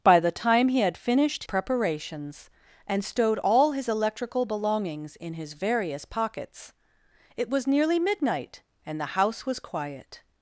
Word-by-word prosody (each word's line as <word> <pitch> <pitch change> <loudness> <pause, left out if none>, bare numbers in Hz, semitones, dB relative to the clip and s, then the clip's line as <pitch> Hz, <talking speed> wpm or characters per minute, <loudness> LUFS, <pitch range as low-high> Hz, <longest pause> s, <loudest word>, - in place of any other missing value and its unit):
By 180 -3 +10
the 170 0 +1
time 235 +7 +4
he 260 0 +2
had 190 -6 +1
finished 285 +5 +1
preparations 165 - -3 0.4
and 200 0 -1
stowed 220 0 +1
all 265 +9 +5
his 270 -3 -5
electrical 225 +3 -1
belongings 210 -9 -3
in 165 0 -9
his 155 -2 -9
various 180 -5 -2
pockets, 225 0 -6 0.6
it 240 -1 -3
was 275 -1 -1
nearly 305 +5 +3
midnight 400 +4 -1 0.2
and 155 0 -7
the 150 - -2
house 200 - 0
was 260 -1 -3
quiet. 145 -3 -9
215 Hz, 150 wpm, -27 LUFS, 170-250 Hz, 0.6 s, By